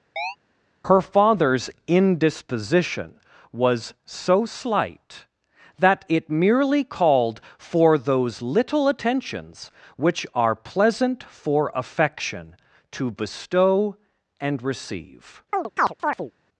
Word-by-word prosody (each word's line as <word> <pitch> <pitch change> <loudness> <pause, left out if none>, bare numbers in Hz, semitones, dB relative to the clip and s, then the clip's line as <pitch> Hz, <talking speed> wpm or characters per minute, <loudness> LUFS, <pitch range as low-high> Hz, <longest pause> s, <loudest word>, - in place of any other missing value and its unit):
Her 190 +1 +6
father's 185 - +3 0.2
indisposition 160 - +1 0.4
was 120 -1 -1
so 185 +5 +1
slight 220 -2 -5 0.5
that 190 +1 +4
it 160 -2 -1
merely 260 - +3
called 135 - +2 0.2
for 165 -2 +4
those 125 -5 -1
little 255 - 0
attentions 235 - -3 0.2
which 170 +5 -1
are 115 -2 +3
pleasant 220 - 0
for 150 -1 -2
affection 130 - -3 0.4
to 130 -3 -4
bestow 185 - 0 0.4
and 140 -2 -3
receive. 135 0 -9
160 Hz, 85 wpm, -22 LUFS, 125-200 Hz, 0.5 s, Her